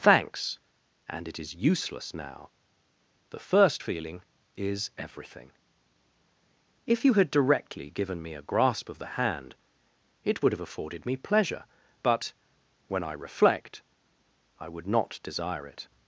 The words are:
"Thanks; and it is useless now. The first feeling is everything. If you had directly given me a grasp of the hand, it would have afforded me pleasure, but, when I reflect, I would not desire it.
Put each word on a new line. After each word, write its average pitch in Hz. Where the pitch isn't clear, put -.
"Thanks; -
and 82
it 82
is 78
useless 95
now. 73
The -
first -
feeling 82
is 101
everything. 71
If 226
you 262
had 190
directly 131
given 90
me 80
a 76
grasp 113
of -
the -
hand, 80
it -
would 127
have 87
afforded 82
me 131
pleasure, -
but, 117
when 95
I 80
reflect, 82
I 80
would 85
not 110
desire 82
it. -